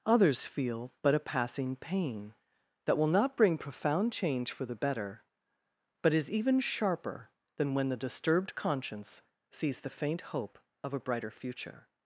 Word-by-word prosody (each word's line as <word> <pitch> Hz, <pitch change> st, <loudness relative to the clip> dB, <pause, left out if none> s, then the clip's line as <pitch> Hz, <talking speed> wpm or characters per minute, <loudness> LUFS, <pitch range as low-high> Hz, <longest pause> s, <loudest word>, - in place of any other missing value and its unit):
Others 200 Hz, -, +6 dB
feel 125 Hz, -2 st, -3 dB
but 140 Hz, -1 st, +6 dB
a 150 Hz, -, +5 dB
passing 130 Hz, -2 st, -2 dB
pain 130 Hz, -, -4 dB, 0.5 s
that -, -, +4 dB
will 155 Hz, 0 st, +4 dB
not 210 Hz, -, +3 dB
bring 195 Hz, -8 st, +6 dB
profound 150 Hz, -, 0 dB
change 135 Hz, -, -1 dB
for 135 Hz, -, -5 dB
the 120 Hz, -1 st, -6 dB
better, 110 Hz, -6 st, -3 dB, 0.8 s
but 165 Hz, -, +5 dB
is 160 Hz, -3 st, +2 dB
even 255 Hz, +5 st, +3 dB
sharper 195 Hz, -9 st, -1 dB, 0.3 s
than 140 Hz, -3 st, 0 dB
when 135 Hz, -1 st, +2 dB
the 130 Hz, -, -1 dB
disturbed 160 Hz, +9 st, +1 dB
conscience 125 Hz, -8 st, -4 dB, 0.3 s
sees 140 Hz, -5 st, -3 dB
the 135 Hz, -, -6 dB
faint 150 Hz, +4 st, -3 dB
hope -, -, -6 dB, 0.3 s
of 140 Hz, 0 st, -6 dB
a 140 Hz, -, -1 dB
brighter 120 Hz, -3 st, -3 dB
future. 125 Hz, +2 st, -9 dB
140 Hz, 160 wpm, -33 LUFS, 125-170 Hz, 0.8 s, Others